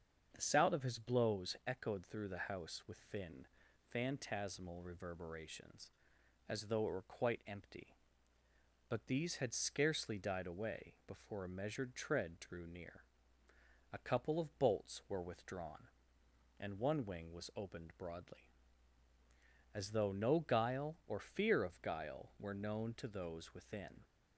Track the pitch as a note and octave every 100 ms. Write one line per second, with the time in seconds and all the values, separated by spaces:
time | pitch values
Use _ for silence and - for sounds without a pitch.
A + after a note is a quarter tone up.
0 | _ _ _ - - D3 F3 E3+ B2+ A#2
1 | A2 B2 A2+ G2+ F2+ - - B2+ B2+ G2
2 | E2+ G#2+ G2+ F2+ - F#2+ D#2+ - - -
3 | - G#2 F2 C#2 C2 _ - _ _ A#2+
4 | B2+ C#3+ - G#2 G2+ - F2+ F2 F2 E2+
5 | F2+ E2+ E2 D#2+ D#2 - - - - _
6 | - - - _ - A2+ G#2 A2 G#2+ F2+
7 | - - B2 A#2 - G2+ - - - -
8 | - _ _ _ _ - - _ _ A2+
9 | - C3 E3+ - B2+ - - - D3+ D3+
10 | - G#2+ G2 F#2 F2+ F2 A2 E2 - -
11 | - G2 - G#2 F#2 F#2 G#2 G#2+ B2+ -
12 | - D3 E2+ E2+ - F2 E2+ F2 E2+ -
13 | - _ _ - - - - - - -
14 | - B2+ - D#3+ D#3 - C3 F#2+ - -
15 | - G2 F2 E2+ - F#2 D#2+ - - _
16 | - - - - - - G2+ G2 B2+ D#3
17 | G2+ E2+ E2 E2+ - - G2 F2 E2 -
18 | F2+ E2+ - - - - - - - -
19 | - - - - - - - G#2 G#2 A2
20 | G#2 G2 A2 D#3+ D#3 A#2 A#2 C3 D3 E3
21 | - G2+ - - A3 E3+ F#2 - G#2 D#2+
22 | D2+ C2+ - - G2+ G2+ G#2 G#2+ A2+ A2+
23 | A#2+ G2+ E2+ E2 - F#2 - G#2 E2+ -
24 | - _ _